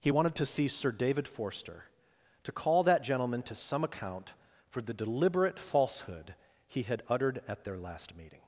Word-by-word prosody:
He 145 - +3
wanted 155 +3 +4
to 145 - +2
see 140 +1 +1
Sir 135 0 -1
David 135 +5 +1
Forster, 105 -4 -8 0.6
to - - -7
call 175 +3 +4
that 180 -1 +7
gentleman 125 -2 0
to 115 -2 -10
some 140 +7 -2
account 95 -10 -6 0.4
for 125 - -4
the 115 0 -6
deliberate 175 - +2
falsehood 115 - -1 0.3
he - - -3
had - - -3
uttered 130 +1 +1
at 105 0 -7
their 100 -2 -6
last 85 -2 -11
meeting. 80 -2 -19
125 Hz, 175 wpm, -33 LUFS, 105-145 Hz, 0.6 s, that